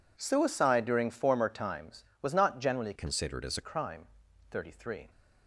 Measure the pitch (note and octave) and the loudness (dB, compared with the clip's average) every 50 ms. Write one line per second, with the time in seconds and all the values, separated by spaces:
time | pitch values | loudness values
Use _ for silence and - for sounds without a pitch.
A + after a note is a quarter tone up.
0 | _ _ _ - - - C4+ C#4+ E4 C4 - - D#3 C3+ B2 A#2+ A2 B2 A#2+ A#2+ | _ _ _ -10 -2 2 2 4 4 2 2 4 4 6 6 4 4 2 2 2
1 | A#2+ A2+ - - - C3+ C3 B2 A2+ G#2+ - - A2+ G2 F2 D2 D#2+ - - - | 2 0 -4 0 2 2 4 4 2 0 0 -4 -6 -6 -6 -6 -10 -14 -18 -20
2 | - _ _ _ - C#3 D3+ F#3+ G3+ F#3 - B2+ A#2+ C#3 B2+ B2+ A2+ G#2 G2 - | -20 _ _ _ -6 0 2 4 4 2 2 0 0 0 0 0 -4 -6 -6 -6
3 | - D2+ - - E2+ C#2+ C2 B1+ C2 C2 - - - - - D#3+ C#3+ G2 D#2+ D#2+ | -6 -4 -4 -4 -4 -4 -6 -6 -6 -6 -8 -8 -8 -6 -6 -6 -6 -6 -8 -12
4 | E2 - - - - _ _ - - - - G#2 E2+ E2+ - - - B2 G#2+ D#2+ | -16 -20 -20 -20 -20 _ _ -20 -20 -8 -8 -8 -8 -8 -14 -12 -10 -8 -8 -8
5 | D2 - _ - _ _ _ _ _ | -10 -18 _ -20 _ _ _ _ _